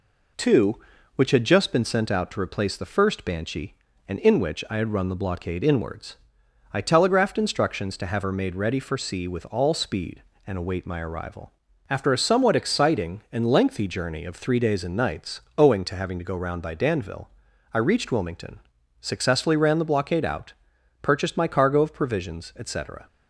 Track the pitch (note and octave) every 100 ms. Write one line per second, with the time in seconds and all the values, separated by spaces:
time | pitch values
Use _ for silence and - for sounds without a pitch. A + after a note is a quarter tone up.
0 | _ _ _ - B3 F3 G2+ A2+ - _
1 | _ - C3 C3 A2+ F#3 - C3 A2+ A#2
2 | G#2+ F#2+ E2+ - F2+ - G2+ - F#2+ -
3 | G#3 - - E2+ F2 - D2+ _ _ _
4 | - G2+ A3 G3 E2+ D#2 - G#2+ A2+ G#2
5 | F#2 F#2 G2 F2 - F2 C#3+ C3+ D2+ -
6 | - - _ _ _ _ _ G#2 - E3
7 | F#3 F#3 G3 - G#3+ - G2+ - G2 -
8 | F#2 G#2 F#2+ F#2+ F#2+ F2 G#2 C3 - C3+
9 | - F#2+ F2+ E2+ - A2+ C#3 E3 - G2+
10 | E2 - _ _ - F#2 E2+ F#2 - E2+
11 | E2 E2 - - - _ _ _ _ C#3
12 | C#3+ B2+ - A#3 B3+ D3 - - D3 D#3
13 | E2 G2+ _ A#2+ A#2 D3 C4+ - G2 F#2
14 | E2+ E2 F2 - - B2 A#2 G2+ F2+ F#2+
15 | A#2+ D2+ - - _ - D3 G2+ F2+ F#2
16 | F#2 F2+ F2 F#2 F2+ F2 E2+ D#2+ C3+ E3
17 | G2 - - _ _ _ _ A2+ B2 A#3
18 | - A#2 F2 - - - _ _ _ _
19 | - G#2 - C3 E3 D#3 D3+ D#3+ D#3+ C#3+
20 | C#3 E3 G#2 D2+ - _ _ _ _ _
21 | - C#3+ E3+ - E3 - C3+ D3 D3+ -
22 | C#3 G#2 F#2 E2 - - A#2 - - -
23 | - _